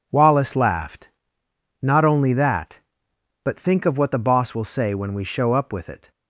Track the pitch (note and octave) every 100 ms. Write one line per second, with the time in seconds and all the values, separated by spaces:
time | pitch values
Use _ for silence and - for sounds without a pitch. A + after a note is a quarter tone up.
0 | _ C#3 D#3 D3 C3+ C3 A#2 E2+ D#2 -
1 | - _ _ _ _ _ _ _ C3+ D3
2 | D#3 D3 C#3 B2 C#3+ F#2 D#2 - _ _
3 | _ _ _ _ - - F3+ F#3 F#3 C#3
4 | C#3+ B2+ A2+ B2+ A#2+ A#2 G#2+ - A2 G2
5 | G2+ G2+ F#2+ - A#2+ B2+ C3+ F#2+ - C#2
6 | - _